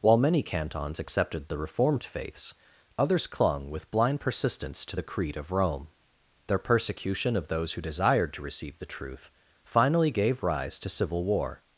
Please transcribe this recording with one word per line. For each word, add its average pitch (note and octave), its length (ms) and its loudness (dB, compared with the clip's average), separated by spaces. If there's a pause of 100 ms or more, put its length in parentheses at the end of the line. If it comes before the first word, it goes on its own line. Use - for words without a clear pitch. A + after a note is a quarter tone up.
While A2+ 160 8
many C#3+ 260 4
cantons D#2 560 -4
accepted D#2+ 480 -2
the D2+ 100 -4
reformed B2 460 0
faiths, - 500 -10 (440)
others D#3 300 2
clung C#2+ 420 2
with D2+ 220 -8
blind B2 280 2
persistence - 640 -2
to - 120 -6
the F2 80 -2
creed D2+ 340 -2
of D2+ 140 -8
Rome. D#2+ 380 0 (580)
Their G2 120 2
persecution A2+ 760 0
of E2+ 140 -2
those E2 240 -2
who - 80 -6
desired E2+ 520 0
to - 80 -12
receive C#2+ 380 -8
the - 60 -8
truth, - 440 -12 (340)
finally D#3 460 2
gave A#2 320 0
rise D2+ 380 -2
to - 100 -6
civil F2 340 -2
war. F2 400 -2 (140)